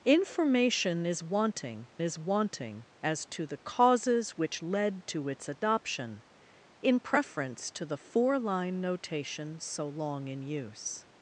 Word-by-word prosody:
Information 250 Hz, -, +5 dB
is 175 Hz, -1 st, -1 dB
wanting 165 Hz, -, -1 dB
is 170 Hz, 0 st, -1 dB
wanting 160 Hz, -, -2 dB, 0.2 s
as 155 Hz, -1 st, 0 dB
to 165 Hz, -, -6 dB
the 145 Hz, -1 st, -8 dB
causes 245 Hz, -2 st, +4 dB
which 160 Hz, +1 st, -2 dB
led 195 Hz, +2 st, -1 dB
to 150 Hz, -4 st, -3 dB
its 135 Hz, +1 st, -6 dB
adoption 145 Hz, -, -1 dB, 0.6 s
in 255 Hz, 0 st, +6 dB
preference 160 Hz, -, -1 dB
to 170 Hz, -, -7 dB
the 145 Hz, -1 st, -4 dB
four 245 Hz, -, +2 dB
line 185 Hz, -5 st, -1 dB
notation 160 Hz, -3 st, -4 dB
so 155 Hz, -2 st, -4 dB
long 145 Hz, -2 st, -5 dB
in 135 Hz, 0 st, -7 dB
use. 135 Hz, -6 st, -6 dB
170 Hz, 135 wpm, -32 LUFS, 145-215 Hz, 0.6 s, in